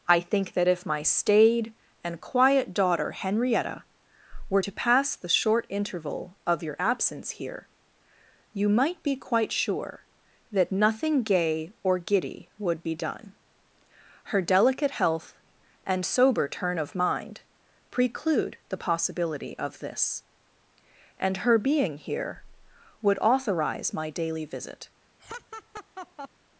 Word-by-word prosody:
I 175 Hz, 0 st, +7 dB
think 190 Hz, +2 st, -2 dB
that 180 Hz, 0 st, +2 dB
if 180 Hz, 0 st, +2 dB
my 150 Hz, -1 st, -2 dB
staid 220 Hz, +6 st, +5 dB, 0.3 s
and 170 Hz, -1 st, -6 dB
quiet 260 Hz, -4 st, +3 dB
daughter 180 Hz, -3 st, +1 dB
Henrietta 225 Hz, +5 st, -1 dB, 0.7 s
were 195 Hz, -1 st, +3 dB
to 200 Hz, +1 st, -4 dB
pass 250 Hz, +6 st, +3 dB
the 175 Hz, -, -11 dB
short 220 Hz, +6 st, +3 dB
interval 185 Hz, -2 st, -5 dB
of 170 Hz, -2 st, +1 dB
your 150 Hz, -3 st, -6 dB
absence 230 Hz, +7 st, 0 dB
here, -, -, -10 dB, 0.8 s
you 205 Hz, 0 st, 0 dB
might 280 Hz, +11 st, +2 dB
be 280 Hz, -3 st, 0 dB
quite 230 Hz, -4 st, 0 dB
sure -, -, -2 dB, 0.4 s
that 190 Hz, -3 st, +2 dB
nothing 220 Hz, +8 st, +2 dB
gay 165 Hz, -4 st, 0 dB
or 185 Hz, -1 st, +2 dB
giddy 190 Hz, +2 st, -2 dB
would 170 Hz, -5 st, -2 dB
be 165 Hz, 0 st, -3 dB
done: 195 Hz, +4 st, -7 dB, 0.9 s
her 200 Hz, -4 st, 0 dB
delicate 255 Hz, -, +3 dB
health 160 Hz, -, -1 dB, 0.5 s
and 185 Hz, -1 st, 0 dB
sober 255 Hz, -, +4 dB
turn 180 Hz, +4 st, -3 dB
of 155 Hz, +1 st, -4 dB
mind 180 Hz, -1 st, -2 dB, 0.5 s
preclude 250 Hz, +6 st, 0 dB
the -, -, -4 dB
possibility 170 Hz, -2 st, -2 dB
of -, -, -6 dB
this; -, -, -2 dB, 0.9 s
and 190 Hz, 0 st, -1 dB
her 235 Hz, +1 st, +5 dB
being 225 Hz, -, +1 dB
here -, -, -6 dB, 0.6 s
would 200 Hz, -2 st, +3 dB
authorize 215 Hz, -9 st, +1 dB
my 155 Hz, 0 st, -4 dB
daily 160 Hz, 0 st, -4 dB
visit." 150 Hz, -, -10 dB
195 Hz, 125 wpm, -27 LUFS, 170-235 Hz, 0.9 s, I